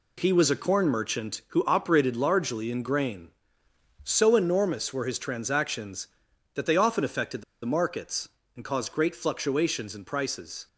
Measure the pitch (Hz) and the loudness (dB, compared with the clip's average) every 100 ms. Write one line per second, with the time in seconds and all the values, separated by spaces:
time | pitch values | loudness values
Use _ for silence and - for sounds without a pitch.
0 | _ - 185 180 151 139 - 196 175 113 | _ -2 4 6 4 2 2 2 2 0
1 | 104 123 110 - _ 160 - 156 190 160 | -2 -4 -6 -10 _ 0 2 0 4 4
2 | 131 117 143 190 147 113 113 120 120 143 | 4 0 0 0 0 -4 -4 -4 -2 -2
3 | 135 95 82 _ _ _ _ _ _ _ | -2 -6 -16 _ _ _ _ _ _ _
4 | - - 220 233 175 180 202 127 - 131 | -4 4 6 6 4 2 0 -2 -4 -4
5 | 123 120 - 120 117 143 147 - 104 92 | -4 -4 -6 -6 -2 -2 0 -6 -8 -10
6 | - _ _ _ _ - 143 160 220 208 | -14 _ _ _ _ -4 2 4 4 2
7 | 139 - 117 117 - _ 117 156 170 120 | -2 -2 -4 -8 -12 _ -2 0 -2 -4
8 | - - - _ _ - 113 135 113 - | -6 -8 -8 _ _ -16 -6 -4 -4 0
9 | 165 - 165 131 143 135 165 - 107 104 | -2 0 -4 -2 -2 0 0 -2 -8 -12
10 | 95 143 135 - 82 - - | -6 -4 -4 -6 -12 -16 -16